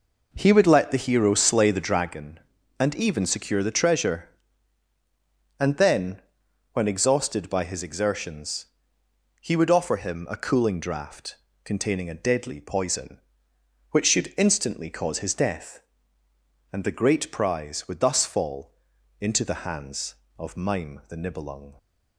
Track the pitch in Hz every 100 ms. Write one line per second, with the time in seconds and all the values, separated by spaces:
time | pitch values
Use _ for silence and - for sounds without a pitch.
0 | _ _ _ - 196 208 180 147 - 131
1 | - 123 104 101 - 113 107 95 85 92
2 | 87 80 73 80 _ _ _ _ 135 -
3 | 226 135 92 - - 101 98 - 170 165
4 | 101 85 - _ _ _ _ _ _ _
5 | _ _ _ _ _ _ 139 143 196 123
6 | 92 95 _ _ _ _ _ 123 104 95
7 | 131 139 139 107 87 95 85 92 85 78
8 | 104 98 87 76 76 - - _ _ _
9 | _ _ _ _ - 170 165 175 - 104
10 | 95 85 85 104 - 127 113 90 87 78
11 | 73 - - - _ _ - 101 107 95
12 | 87 80 123 123 123 73 - 98 92 -
13 | 65 - _ _ _ _ _ _ _ 151
14 | - 180 - - 202 - 123 - 82 -
15 | 85 76 101 - 131 80 - - _ _
16 | _ _ _ _ _ _ _ 98 98 -
17 | 123 156 - - 101 82 73 73 - 90
18 | 127 139 - 104 78 69 - _ _ _
19 | _ _ 101 110 113 85 90 80 69 69
20 | - - _ - 82 - 95 98 76 71
21 | - 82 87 82 73 69 69 - _ _
22 | _